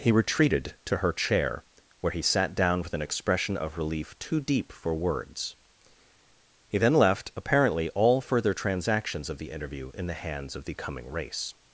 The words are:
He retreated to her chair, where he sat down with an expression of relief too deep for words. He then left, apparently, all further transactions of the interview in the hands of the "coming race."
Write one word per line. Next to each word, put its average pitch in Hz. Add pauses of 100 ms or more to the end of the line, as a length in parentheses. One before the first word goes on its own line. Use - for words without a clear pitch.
He 117
retreated 107 (120)
to 95
her 90
chair, 73 (360)
where 85
he 85
sat 92
down 90
with 85
an 76
expression 92
of 78
relief 78
too -
deep 135
for -
words. 80 (1120)
He 101
then 117
left, 98
apparently, 101
all 117
further 110
transactions 95
of 76
the 69
interview 69
in 90
the 85
hands 71
of 69
the 80
"coming 65
race." - (200)